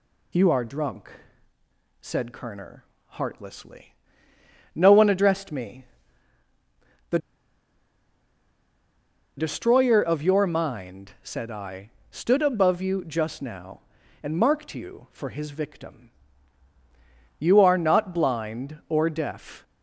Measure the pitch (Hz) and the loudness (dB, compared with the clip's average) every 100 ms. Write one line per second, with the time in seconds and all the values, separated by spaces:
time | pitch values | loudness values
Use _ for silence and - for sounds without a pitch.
0 | _ _ _ 175 190 131 120 139 143 101 | _ _ _ 2 4 2 -2 -4 -6 -6
1 | - - - _ _ _ _ _ _ _ | -16 -20 -20 _ _ _ _ _ _ _
2 | - 147 120 - 120 101 95 - _ _ | -6 -6 -6 -10 -10 -10 -14 -16 _ _
3 | _ - 131 - 98 - - - - _ | _ -8 -8 -8 -14 -14 -18 -20 -20 _
4 | _ _ _ _ _ _ _ 151 185 202 | _ _ _ _ _ _ _ 4 8 8
5 | 214 185 196 190 - 147 110 131 - _ | 6 4 2 2 -6 -8 -8 -12 -20 _
6 | _ _ _ _ _ _ _ _ _ _ | _ _ _ _ _ _ _ _ _ _
7 | _ 170 _ _ _ _ _ _ _ _ | _ -4 _ _ _ _ _ _ _ _
8 | _ _ _ _ _ _ _ _ _ _ | _ _ _ _ _ _ _ _ _ _
9 | _ _ _ - 156 - 233 254 262 220 | _ _ _ -8 -6 -2 2 4 4 2
10 | 170 160 160 190 190 165 160 113 92 95 | 2 0 2 2 2 0 -2 -4 -10 -14
11 | 98 - - 135 113 107 98 95 104 _ | -18 -18 -12 -10 -8 -8 -10 -12 -14 _
12 | _ - - 262 294 226 185 175 190 190 | _ -10 0 2 0 2 2 2 -2 -4
13 | 165 160 156 - 131 95 92 - _ _ | -4 -4 -4 -4 -10 -10 -14 -18 _ _
14 | _ _ 147 160 247 302 - 131 90 98 | _ _ -6 0 0 0 -6 -12 -10 -14
15 | - - 135 107 151 143 151 - - 101 | -20 -10 -8 -8 -10 -8 -8 -8 -18 -18
16 | 120 _ _ _ _ _ _ _ _ _ | -20 _ _ _ _ _ _ _ _ _
17 | _ _ _ _ 160 208 185 180 160 185 | _ _ _ _ 4 6 6 4 4 2
18 | 185 170 143 120 107 113 139 151 _ 156 | 2 0 0 0 -4 -6 -8 -12 _ 0
19 | 165 160 131 101 - - _ _ | 0 -2 -6 -8 -16 -20 _ _